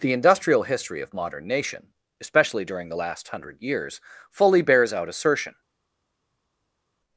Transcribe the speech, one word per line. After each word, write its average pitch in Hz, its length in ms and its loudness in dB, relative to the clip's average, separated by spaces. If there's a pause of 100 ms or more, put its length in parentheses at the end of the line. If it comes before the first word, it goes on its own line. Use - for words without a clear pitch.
The 131 120 -2
industrial 135 500 4
history 110 380 -6
of 67 120 -12
modern 85 320 -8
nation, 127 440 -6 (300)
especially 120 460 0
during 87 240 -8
the 82 60 -6
last 85 320 -6
hundred 73 340 -14
years, 104 380 -6 (320)
fully 190 300 4
bears 123 320 4
out 85 160 -4
assertion. - 460 -2 (1600)